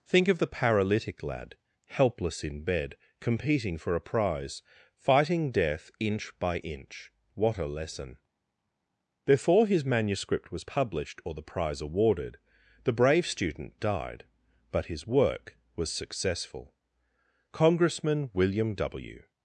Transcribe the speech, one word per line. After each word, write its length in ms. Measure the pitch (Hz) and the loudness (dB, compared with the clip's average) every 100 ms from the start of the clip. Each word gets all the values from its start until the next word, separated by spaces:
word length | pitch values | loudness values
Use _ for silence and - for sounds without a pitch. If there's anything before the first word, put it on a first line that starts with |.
Think 220 | _ 185 185 | _ 4 4
of 120 | 175 | 2
the 80 | 156 | 0
paralytic 760 | - 120 107 95 107 - - | 0 4 4 4 2 0 -8
lad, 320 | 73 64 60 - _ _ _ | -8 -8 -12 -20 _ _ _
helpless 560 | - 127 - 87 - | 2 2 2 -6 -4
in 200 | 80 73 | -8 -6
bed, 320 | 80 87 71 - _ _ | -2 -2 -4 -12 _ _
competing 580 | - 113 135 151 107 82 | -4 -2 0 -2 -2 -6
for 180 | - | -2
a 60 | 85 | -2
prize, 600 | - 117 101 73 69 - _ _ _ | 0 0 0 -2 -6 -12 _ _ _
fighting 560 | _ - 135 151 170 151 | _ 4 4 4 0 0
death 400 | 113 80 76 - _ | 2 2 -2 -8 _
inch 340 | 107 110 - _ | -2 -2 -6 _
by 200 | 90 85 | -2 -2
inch! 540 | 82 71 - - - _ _ | -6 -12 -12 -18 -20 _ _
What 240 | - 110 104 | 0 0 0
a 80 | 73 | -4
lesson! 500 | 73 80 - 67 69 _ _ _ _ _ _ _ _ _ _ | -4 -8 -10 -12 -14 _ _ _ _ _ _ _ _ _ _
Before 420 | - 139 - 185 220 | 2 4 6 4 4
his 180 | 185 | 2
manuscript 680 | 131 120 104 98 - - - | 2 0 0 -2 -2 -4 -4
was 140 | 85 | -10
published 580 | - - 123 80 71 - | -4 -2 -2 -2 -6 -10
or 100 | 90 | -10
the 80 | 78 | -10
prize 400 | 76 95 80 73 | -8 -4 -2 -4
awarded, 560 | 76 87 113 87 62 60 _ _ _ _ | -4 2 2 2 -4 -12 _ _ _ _
the 80 | - | -2
brave 340 | 117 123 165 - | 4 4 4 0
student 540 | - 90 - 62 _ | -4 -4 -4 -12 _
died, 440 | 107 95 64 60 - _ _ _ _ | -4 -2 -6 -12 -18 _ _ _ _
but 160 | 85 - | -4 -4
his 200 | 80 104 | -8 0
work 520 | 135 101 62 - _ _ - | 2 2 0 -12 _ _ -6
was 160 | 80 | -6
successful. 800 | - - - 95 85 - 69 64 _ _ _ _ _ _ _ _ | -6 -10 -4 -4 -4 -8 -12 -14 _ _ _ _ _ _ _ _
Congressman 800 | - 160 170 170 - 156 151 135 | 4 4 6 2 0 -2 -2 -2
William 420 | 95 95 101 110 | 2 2 2 -2
W 520 | 98 71 69 58 57 - _ | -2 -4 -4 -12 -16 -20 _